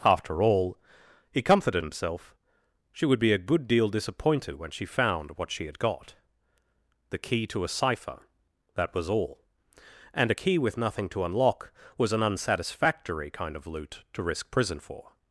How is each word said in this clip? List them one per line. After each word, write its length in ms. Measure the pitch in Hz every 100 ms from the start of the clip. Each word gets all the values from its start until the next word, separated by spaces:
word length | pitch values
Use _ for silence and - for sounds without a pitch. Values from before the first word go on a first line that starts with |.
After 380 | 110 90 - 80
all, 360 | 110 98 92 - _ - - _ _
he 100 | 107
comforted 420 | - 202 - 92
himself, 540 | 80 - 87 85 - _ _ _ _ _ _
she 140 | -
would 140 | 156 127
be 120 | 113
a 60 | 101
good 300 | 90 160 120
deal 200 | 117 110
disappointed 720 | 107 - - 156 147 - 69
when 140 | 80
she 140 | -
found 460 | 95 - 120 85 73
what 200 | 78 87
she 160 | - 78
had 120 | -
got. 360 | 113 82 - - _ _ _ _ _ _ _ _ _
The 80 | -
key 260 | - 117 110
to 160 | 107
a 40 | 87
cipher; 560 | - 131 117 - 65 _ _ _ _ _
that 180 | - 85
was 160 | 90 82
all. 300 | 107 85 - _ _ _ - - - -
And 180 | - 117
a 40 |
key 240 | - 190 175
with 200 | 120 -
nothing 320 | 113 - 98
to 140 | 101
unlock 480 | 87 98 127 - - _ - -
was 160 | 113
an 100 | 110
unsatisfactory 1040 | 110 95 - 95 - - 160 - - 78 73
kind 280 | - 82 76
of 100 | 82
loot 360 | 78 76 - _
to 100 | -
risk 280 | 85 78 -
prison 280 | 131 113 -
for. 340 | - - - _ _